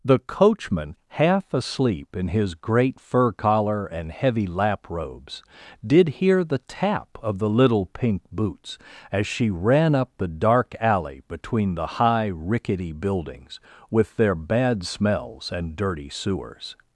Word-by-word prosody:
The 130 0 +6
coachman, 110 - +1
half 185 +6 +2
asleep 120 - -2
in 90 0 -3
his 100 -2 -1
great 120 +9 +1
fur 125 -1 +2
collar 105 0 +1
and 80 -2 -9
heavy 115 0 0
lap 100 +3 -2
robes, 65 -6 -9 0.4
did 160 +8 +7
hear 185 +6 +3
the 145 -5 -2
tap 190 +9 -3
of 110 -3 -3
the 105 +2 -1
little 110 -3 +4
pink 105 0 -3
boots, 105 -4 -6 0.3
as 100 +1 0
she 115 0 0
ran 130 - +4
up 130 -3 +1
the 95 - -3
dark 110 +9 +2
alley 90 -12 0
between 100 -5 -3
the 85 -1 -3
high, 115 +1 +2
rickety 90 0 -3
buildings, 90 +2 -6 0.3
with 110 0 +1
their 110 -4 +3
bad 110 +5 0
smells 105 0 -2
and 85 -3 -6
dirty 80 -7 -4
sewers. - - -6
105 Hz, 145 wpm, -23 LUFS, 90-125 Hz, 0.4 s, did